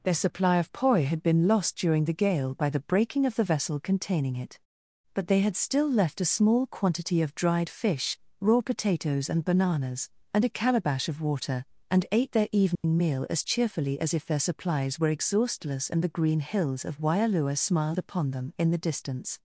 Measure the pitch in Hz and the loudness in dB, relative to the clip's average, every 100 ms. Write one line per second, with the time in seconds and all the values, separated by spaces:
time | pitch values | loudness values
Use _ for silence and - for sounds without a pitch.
0 | - 170 180 - 185 175 165 - 262 208 | 0 0 -2 0 2 2 0 0 2 4
1 | 139 160 170 165 175 220 170 - 175 156 | 2 0 2 4 4 2 0 -2 0 2
2 | 156 165 202 165 131 127 147 139 - 190 | 0 0 0 2 -2 -2 -2 -2 0 0
3 | 226 285 269 226 202 156 - 147 - 190 | 2 0 0 0 0 0 0 -4 -2 -2
4 | - 175 135 123 123 - _ _ _ _ | 0 -2 -2 -4 -8 -14 _ _ _ _
5 | _ - 180 196 196 - - 277 302 240 | _ -8 2 2 2 -2 -2 0 2 2
6 | 170 - 180 - 214 240 262 - 190 165 | 0 0 -4 2 4 4 0 0 0 0
7 | 165 170 156 - 175 170 170 - 220 139 | 0 0 0 0 0 0 -2 -2 -2 -2
8 | - - - _ 196 240 233 247 214 175 | -4 -8 -14 _ 2 2 0 -2 0 0
9 | 151 139 139 165 160 180 185 156 131 127 | 0 -2 0 -2 2 2 2 0 -4 -6
10 | - - - 208 233 - 247 247 160 135 | -10 -16 -2 0 0 0 0 2 0 -2
11 | - 147 151 143 - 127 - - _ 185 | -4 -2 -2 -2 -2 -4 -6 -20 _ 0
12 | 180 220 262 226 214 208 190 170 160 165 | 2 0 2 0 0 2 2 2 0 2
13 | 170 131 131 170 - - 233 - 139 139 | 2 0 -2 -4 -4 -2 -2 0 -2 -2
14 | 156 160 - 151 - - 185 147 135 139 | -2 -2 -2 -2 -2 -4 -2 -2 -2 0
15 | 160 151 - 202 240 - 147 135 - 165 | -2 0 0 0 0 -4 -6 -4 -2 -2
16 | 170 - 160 156 143 208 151 131 - 143 | -2 0 0 0 0 -2 0 -2 -6 -4
17 | 156 175 226 185 139 147 - 170 151 165 | -2 0 0 0 0 -2 0 0 0 -4
18 | - 185 139 131 127 - 165 165 170 147 | -4 -4 -2 -4 -8 -2 0 0 -2 -6
19 | - 127 110 - _ | -6 -8 -8 -14 _